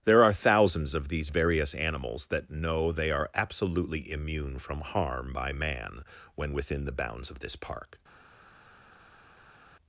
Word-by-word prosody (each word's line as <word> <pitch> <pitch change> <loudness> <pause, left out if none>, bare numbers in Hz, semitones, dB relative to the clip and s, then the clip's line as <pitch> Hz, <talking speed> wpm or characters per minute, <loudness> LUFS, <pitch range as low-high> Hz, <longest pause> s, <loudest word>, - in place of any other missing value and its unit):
There 115 +2 +10
are 110 - +8
thousands 90 -6 +5
of 70 -3 -3
these 80 -2 -2
various 80 -2 +2
animals 75 -2 -3
that - - -3
know 80 +1 -1
they 80 -1 0
are 70 - 0
absolutely 90 -4 -1
immune 75 -3 -6
from 70 +3 -7
harm 65 -3 -3
by 65 +1 -3
man 70 -2 -5 0.3
when 75 0 -4
within 70 0 -4
the 70 - -6
bounds - - -4
of - - -16
this - - -3
park. - - -12
75 Hz, 145 wpm, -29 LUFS, 70-80 Hz, 0.3 s, There